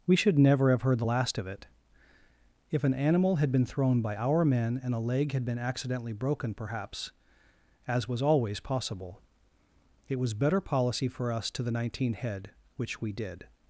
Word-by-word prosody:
We 180 - +8
should 195 -2 +4
never 140 -1 +7
have 125 -3 +3
heard 130 -1 +2
the 115 - -1
last 120 +1 0
of 95 - -5
it 95 -6 -11 1.0
if 150 -1 -1
an 135 -2 +4
animal 170 +7 +3
had 145 -3 +2
been 130 -2 +4
thrown 130 -2 +2
by 105 -2 -4
our 140 +10 +2
men 125 -4 +2
and 125 -1 -2
a 115 - -2
leg 130 +5 -1
had 130 -3 -1
been 120 -1 -3
accidentally 125 -1 -4
broken 125 -1 -3
perhaps, 110 -2 -7 0.8
as 125 0 -1
was 125 +1 -2
always 125 -9 +3
possible. 105 -7 -6 0.9
It 135 - -2
was 125 -3 -1
better 145 - +2
policy 130 - 0
for 125 -1 -4
us 115 -3 -3
to 130 - -5
the 120 - -3
nineteen 120 +1 -2
head, 100 -4 -7 0.3
which 120 - -6
we 110 -2 -4
did. 95 -4 -9
125 Hz, 190 wpm, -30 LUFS, 115-135 Hz, 1.0 s, We